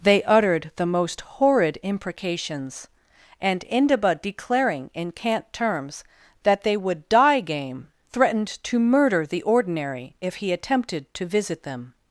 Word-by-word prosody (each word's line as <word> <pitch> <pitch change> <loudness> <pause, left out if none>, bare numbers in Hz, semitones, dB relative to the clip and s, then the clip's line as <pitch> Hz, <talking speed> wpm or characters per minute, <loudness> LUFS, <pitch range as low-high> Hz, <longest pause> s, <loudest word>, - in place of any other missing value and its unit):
They 200 0 +6
uttered 180 -8 +4
the 175 - -1
most 175 0 -1
horrid 265 - +2
imprecations; 175 -7 -6 0.5
and, 190 -1 0
indaba 245 - +2
declaring, 200 - -2
in 170 +1 -7
cant 225 +3 -3
terms, 160 -12 -4 0.4
that 200 -1 +3
they 210 -1 +2
would 180 -5 -5
die 265 +4 +7
game, 145 -4 -7 0.2
threatened 220 -5 +1
to 245 - -1
murder 235 - +4
the 175 +4 -5
Ordinary 155 - -1
if 185 0 -5
he 195 -4 -3
attempted 175 - -3
to 185 - -6
visit 200 -3 -2
them. 125 -3 -11
185 Hz, 140 wpm, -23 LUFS, 160-225 Hz, 0.5 s, die